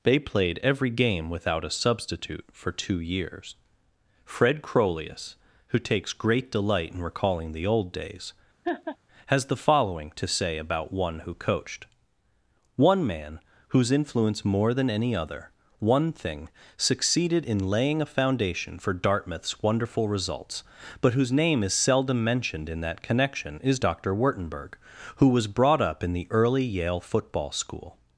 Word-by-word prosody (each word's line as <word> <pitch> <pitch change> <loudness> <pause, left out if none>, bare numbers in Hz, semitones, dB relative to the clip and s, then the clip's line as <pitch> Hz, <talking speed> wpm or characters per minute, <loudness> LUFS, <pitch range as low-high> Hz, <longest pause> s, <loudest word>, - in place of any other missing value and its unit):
They 125 +4 +6
played 95 - 0
every 135 0 +2
game 115 -9 +1
without 85 -1 -2
a 75 - -6
substitute 115 +3 -2
for - - -6
two 95 -3 -3
years. 85 +1 -6 0.7
Fred 145 +6 +2
Crolius, 80 -3 -1 0.3
who - - +1
takes - - -1
great 125 +4 0
delight 100 -7 0
in 90 -1 -8
recalling 85 -2 -2
the 80 +4 -5
old 105 -4 +1
days, 90 0 -9 1.0
has 135 -2 +3
the 140 - -1
following 115 - +2
to - - -4
say 80 -1 0
about 80 +1 -4
one 90 -4 -3
who 85 0 -10
coached: - - -4 0.9
"One 180 +5 +5
man, 80 -6 -7 0.3
whose 130 -1 +3
influence 115 -7 +1
more 105 +3 +2
than 130 -1 +1
any 115 +3 0
other 80 -7 -6 0.3
one 135 +9 +3
thing, 80 - -8 0.3
succeeded 170 0 +3
in 100 -5 -1
laying 140 +9 +2
a 150 0 -8
foundation 110 -9 0
for 100 +1 -2
Dartmouth's 100 +3 -2
wonderful 115 0 0
results, 95 -3 -4 0.4
but 130 - +5
whose 130 0 +1
name 155 -4 +4
is 95 -1 0
seldom 130 -3 +3
mentioned 115 -10 -1
in 80 0 -6
that 80 0 -5
connection 120 - -1
is 135 +4 +2
Doctor 95 -5 -1
Wurtenberg, 95 - -2 0.4
who 135 - +7
was 120 -4 +3
brought 130 +9 +4
up - - -1
in 90 0 -1
the 90 -1 -5
early 120 +4 +3
Yale 90 -6 -2
football 75 -4 -3
school. - - -6
105 Hz, 150 wpm, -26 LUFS, 85-130 Hz, 1.0 s, who